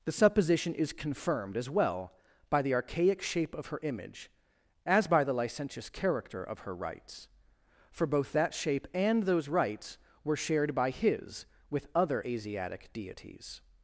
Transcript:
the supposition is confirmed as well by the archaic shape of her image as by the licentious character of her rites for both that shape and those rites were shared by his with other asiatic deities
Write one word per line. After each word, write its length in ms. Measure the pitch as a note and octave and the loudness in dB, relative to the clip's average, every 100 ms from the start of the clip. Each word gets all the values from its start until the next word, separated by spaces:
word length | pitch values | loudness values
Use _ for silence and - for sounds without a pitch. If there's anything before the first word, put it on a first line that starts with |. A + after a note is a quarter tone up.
the 60 | - | -6
supposition 600 | - G#3 G#3 D#3+ E3 F3 | 4 6 6 4 2 2
is 200 | - D3+ | -2 -2
confirmed 640 | - D#3 C3+ - C#3 G2 G2+ | -2 -6 -2 -2 -2 -2 -4
as 120 | B2 | -2
well 440 | F3 C#3 F2+ F#2 - _ _ _ | 2 2 0 -8 -14 _ _ _
by 120 | D3 | 0
the 120 | C3+ | 2
archaic 480 | B2+ - E3+ F3+ F#3+ | 0 0 2 2 2
shape 340 | - E3+ D#3+ | -4 -2 -2
of 120 | D3+ - | -4 -8
her 120 | D3+ | -6
image 480 | D#3 A2+ - - - _ _ _ _ _ | -4 -4 -8 -14 -20 _ _ _ _ _
as 220 | - G3 E3 | 2 2 6
by 160 | E3 | 4
the 100 | C#3 | 4
licentious 560 | B2+ A#2+ - C#3+ - - | 0 -2 -4 -8 -8 -12
character 540 | - F#3+ C3 - F#2+ | -2 0 0 -4 -8
of 160 | F#2 G#2+ | -6 -8
her 160 | - | -8
rites 520 | F2+ E2+ - - - - _ _ _ _ _ _ | -6 -6 -8 -14 -20 -20 _ _ _ _ _ _
for 160 | - D#3 | -4 2
both 240 | C#3+ C3+ | 2 2
that 220 | D3 D#3+ | 2 2
shape 340 | - D#3+ C#3 - | 0 -2 -2 -2
and 300 | F3+ G3+ A3+ | 0 4 4
those 260 | F#3+ F3 C#3+ | 4 2 2
rites 480 | F3 A2+ G#2+ - - _ _ | 2 2 -2 -12 -18 _ _
were 140 | D3 D3+ | -4 -2
shared 360 | - D#3 D3+ | 2 2 2
by 180 | C3 B2+ | 2 0
his 540 | - A3 A#2+ - - - _ _ | 2 0 0 -6 -14 -18 _ _
with 180 | C#3+ - | -6 0
other 280 | E3 F3 B2+ | 0 2 0
asiatic 680 | B2 A#2+ G#2 G2+ F2+ F#2+ - | -2 -6 -4 -6 -6 -8 -12
deities 680 | A2+ F#2+ - - - - - _ _ | -12 -10 -12 -16 -16 -16 -18 _ _